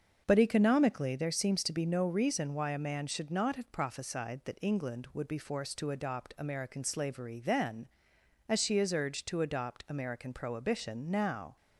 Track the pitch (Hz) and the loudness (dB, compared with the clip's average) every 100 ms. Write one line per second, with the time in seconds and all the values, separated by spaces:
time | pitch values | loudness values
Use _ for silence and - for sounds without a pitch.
0 | _ _ - 202 226 214 214 269 269 - | _ _ 6 8 8 8 6 8 6 4
1 | 135 131 165 - 202 190 - 160 165 175 | -2 0 -2 0 0 0 0 0 2 2
2 | 180 180 269 277 143 143 147 147 147 143 | 2 2 2 0 -2 0 -2 0 -2 -2
3 | 143 - 147 180 233 269 233 - 135 - | -4 -6 -2 0 0 -2 -8 -4 -4 -4
4 | 131 131 117 131 - - 196 208 139 117 | -6 -6 -6 -6 -8 -2 0 0 0 -6
5 | 127 - 143 151 - 143 139 - 151 139 | -8 -6 -4 -6 -4 -4 -4 -4 -4 -2
6 | 139 127 - - 147 139 131 135 131 - | -4 -6 -8 -8 -4 -4 -6 -6 -4 -2
7 | 143 127 120 117 127 269 143 113 120 _ | -4 -4 -8 -6 0 2 0 -4 -14 _
8 | _ _ _ _ - 220 - 202 196 175 | _ _ _ _ -2 0 4 2 4 2
9 | 139 143 - 170 156 139 123 - - 147 | 0 -4 -4 0 0 0 -4 -8 -6 -4
10 | 127 120 127 127 123 113 127 113 - 113 | -2 -4 -8 -6 -6 -2 -2 -2 -4 -6
11 | 151 202 202 117 80 - _ | -2 0 0 -2 -8 -14 _